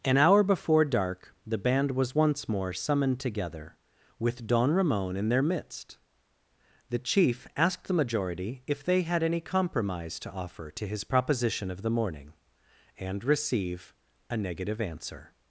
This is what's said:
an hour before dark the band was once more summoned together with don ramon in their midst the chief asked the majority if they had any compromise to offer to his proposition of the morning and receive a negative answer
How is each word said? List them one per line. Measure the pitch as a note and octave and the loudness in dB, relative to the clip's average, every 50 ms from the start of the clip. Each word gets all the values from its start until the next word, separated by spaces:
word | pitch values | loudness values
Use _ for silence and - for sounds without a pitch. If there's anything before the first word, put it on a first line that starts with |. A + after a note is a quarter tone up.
| - | 2
an | C3 C3 | 4 4
hour | C#3 C#3+ E3+ G3 G#3 | 6 6 6 6 6
before | G3+ F#3+ G3 - - - D#3 D#3 D#3 | 6 4 0 0 2 2 4 4 4
dark | C#3+ B2+ G#2+ F#2+ F#2 F#2 - - - _ _ _ | 4 2 0 0 0 -4 -6 -10 -20 _ _ _
the | A2+ A2 G2+ | -4 -4 0
band | G2 B2 B2+ C3+ C#3 C#3 | 0 2 2 2 2 0
was | B2+ C3 C3 B2 - | 0 0 -2 0 2
once | D3+ D#3 D3+ C#3+ - - - | 2 4 4 2 0 -2 -2
more | G#2+ G2 F#2+ F#2 F#2 | -2 0 -2 -2 -4
summoned | - - - D3 C#3+ C#3 C3+ B2+ B2+ | -4 -2 0 0 2 2 0 0 0
together | - C3 G2+ G#2 F#2 E2 D#2 D#2 D2+ E2 - _ _ _ _ _ _ _ _ | -4 -4 -2 -2 -4 -4 -6 -10 -12 -14 -16 _ _ _ _ _ _ _ _
with | _ A2+ A#2+ A#2+ - A#2 | _ -2 -2 -2 -2 -2
don | G#2+ A#2+ A#2 B2 C3+ | 2 2 4 4 4
ramon | D#3+ F#3 F#3+ D#3+ A#2 G2+ F#2+ F#2 F#2 | 4 2 2 2 2 0 0 -2 -2
in | F#2+ G#2 A2 | -2 0 2
their | A#2+ C3 C#3 | 2 2 2
midst | D#3+ F3+ D3+ - _ - - - - - _ _ _ _ _ _ _ _ _ _ _ _ _ _ _ _ _ _ _ | 2 0 -2 -4 _ -16 -16 -16 -18 -20 _ _ _ _ _ _ _ _ _ _ _ _ _ _ _ _ _ _ _
the | A#2+ | -4
chief | A#2+ B2+ - - G3 F#3 C3 A#2+ - - - _ | -4 -2 2 4 4 4 4 2 -2 -8 -10 _
asked | C3+ D#3 F#3 - - - | 0 0 0 0 -4 -4
the | - F#3 | -2 0
majority | E3+ C#3 B2 A#2+ G#2 F#2+ F2+ F2 E2 F2+ G#2 C3+ C3 _ | 0 2 2 0 0 0 -2 -2 -4 -4 -6 -6 -8 _
if | - C#3+ - - | -4 -4 -4 0
they | - F3+ F#3 E3+ | 0 0 0 0
had | D#3+ F3 E3 | 0 0 0
any | D#3+ E3 E3+ E3+ | 0 0 -2 -2
compromise | E3 - - F#3+ F#3 E3+ - B2 G#2 G2 F#2 E2+ E2 E2 - - | -4 -2 0 0 0 0 0 -2 0 0 -2 -4 -6 -8 -8 -10
to | - G#2 | -10 -8
offer | F#2 F#2+ F2+ F2+ - - E2 D#2 | -6 -6 -6 -6 -8 -12 -12 -12
to | _ - G#2+ | _ -8 -6
his | F#2+ G#2 G#2 - | -6 -6 -6 -4
proposition | _ C3 B2+ B2+ - C#3+ A#2+ A#2+ A2+ - - G2+ F#2 | _ 0 0 2 2 0 0 0 -2 -2 -2 -4 -6
of | F#2 F#2+ G2+ | -6 -4 -2
the | A2+ | -2
morning | A#2 A#2 A2+ F#2+ D#2 C#2+ C#2 D2+ D#2 _ _ _ _ _ _ _ _ _ _ _ _ | 0 0 0 -2 -4 -8 -14 -16 -20 _ _ _ _ _ _ _ _ _ _ _ _
and | - F#2+ F#2+ F#2+ G2+ G#2 | -8 -6 -4 -4 -4 0
receive | C3 D3 D3 - - C3+ G#2+ F#2 F2+ F2 F2+ - - _ _ _ _ _ _ _ | 0 0 0 0 -2 -2 -2 -2 -2 -6 -8 -10 -20 _ _ _ _ _ _ _
a | _ A#2+ | _ -4
negative | A2+ G2+ F#2 E2+ E2 F2+ G2+ A2 A2 | -4 -2 -4 -4 -4 -4 -4 -2 -4
answer | A2 F2 D#2+ - - - - D2 - - _ _ _ _ | -4 -6 -6 -8 -10 -12 -12 -14 -16 -20 _ _ _ _